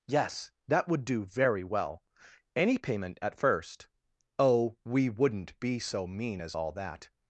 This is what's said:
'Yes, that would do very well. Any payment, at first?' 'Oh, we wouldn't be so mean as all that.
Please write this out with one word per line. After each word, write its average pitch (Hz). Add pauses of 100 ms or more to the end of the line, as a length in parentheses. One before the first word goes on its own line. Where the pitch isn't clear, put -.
'Yes, 127 (160)
that 156
would 156
do 113
very 110
well. 90 (540)
Any 220
payment, 98
at -
first?' - (500)
'Oh, 120
we 127
wouldn't 107
be 123
so 101
mean 101
as 82
all 80
that. 82 (200)